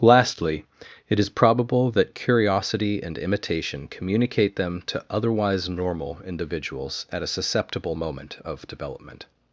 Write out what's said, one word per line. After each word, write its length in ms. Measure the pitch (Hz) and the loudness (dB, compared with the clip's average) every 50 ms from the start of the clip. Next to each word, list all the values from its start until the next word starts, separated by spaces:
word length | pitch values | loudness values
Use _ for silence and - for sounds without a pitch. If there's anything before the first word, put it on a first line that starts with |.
| 117 | 10
Lastly, 600 | 113 120 127 123 - - - 87 80 78 76 - _ _ _ - - - - _ _ | 10 8 8 6 4 -2 -2 -2 -2 -2 -2 -6 _ _ _ -20 -20 -20 -20 _ _
it 100 | 107 101 | 2 2
is 100 | 104 - | 2 0
probable 600 | _ - 156 127 117 123 120 117 131 123 127 127 | _ 6 6 6 6 4 2 2 2 2 2 4
that 240 | 110 104 92 - _ | 4 2 2 2 _
curiosity 880 | - - - 123 117 107 101 95 98 95 - - 101 107 104 104 98 - | -6 0 2 4 4 4 4 2 2 0 -2 -2 -2 0 0 -2 -2 -4
and 160 | 87 80 - | -6 -6 -4
imitation 680 | - 90 101 104 - - 87 80 76 - - 71 69 | -2 -2 -2 -2 0 -2 -2 -2 -2 -6 -8 -10 -12
communicate 680 | - - - - 92 98 113 120 120 - - 107 98 - | -12 -12 -8 -4 0 0 0 0 0 2 2 2 2 2
them 260 | - 92 87 87 90 - | -2 -4 -4 -4 -6 -6
to 160 | - - - - _ | -6 -8 -8 -8 _
otherwise 580 | 101 107 107 117 113 107 104 101 98 92 87 92 | -4 -2 0 0 0 2 2 2 0 0 -2 -4
normal 480 | 90 87 90 90 87 82 73 82 85 85 87 | -4 -2 -2 -2 -2 -4 -6 -8 -8 -10 -10
individuals 800 | 92 90 80 87 76 85 80 71 - - 65 69 69 - - - _ | -10 -6 -6 -6 -6 -6 -6 -6 -8 -8 -8 -8 -8 -8 -10 -10 _
at 100 | - 90 | -6 -6
a 60 | 78 | -6
susceptible 680 | 80 - - - - - 113 104 - - 98 85 87 | -4 -6 -6 -4 -2 -2 -2 -2 -2 -8 -6 -6 -4
moment 460 | 82 80 80 80 69 69 69 69 - - - | -4 -4 -4 -6 -6 -8 -12 -16 -18 -12 -10
of 200 | 80 76 - - - | -10 -10 -10 -12 -16
development. 580 | - - 76 71 65 - - 67 62 - - _ _ _ _ _ | -12 -10 -10 -10 -10 -12 -16 -20 -20 -20 -20 _ _ _ _ _